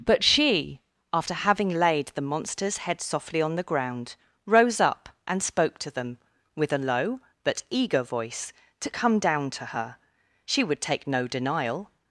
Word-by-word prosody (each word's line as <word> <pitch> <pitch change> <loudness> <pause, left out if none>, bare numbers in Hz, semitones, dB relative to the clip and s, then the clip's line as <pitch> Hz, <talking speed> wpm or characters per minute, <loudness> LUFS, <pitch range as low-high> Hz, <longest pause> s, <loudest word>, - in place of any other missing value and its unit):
But - - +4
she, 215 - +5 0.3
after 170 +2 0
having 200 +3 +2
laid 165 -5 +2
the 145 - -6
monster's 180 +7 -3
head 175 -1 -4
softly 160 +1 -3
on 160 +1 0
the 180 +1 -4
ground, 125 -5 -3 0.3
rose 230 +2 +6
up - - +2 0.2
and 185 +2 -1
spoke 165 -3 +1
to 150 -5 -6
them, 125 -2 -7 0.4
with 150 -1 -1
a 145 - +2
low 135 - -1 0.2
but - - -1
eager 250 - +1
voice, 120 -1 -6 0.3
to - - -4
come 240 -3 +2
down 150 -8 +1
to - - -8
her; - - -7 0.5
she 275 - +2
would 145 -12 -2
take 145 -3 -2
no 125 -2 -1
denial. 130 - -3
155 Hz, 170 wpm, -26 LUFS, 135-195 Hz, 0.5 s, rose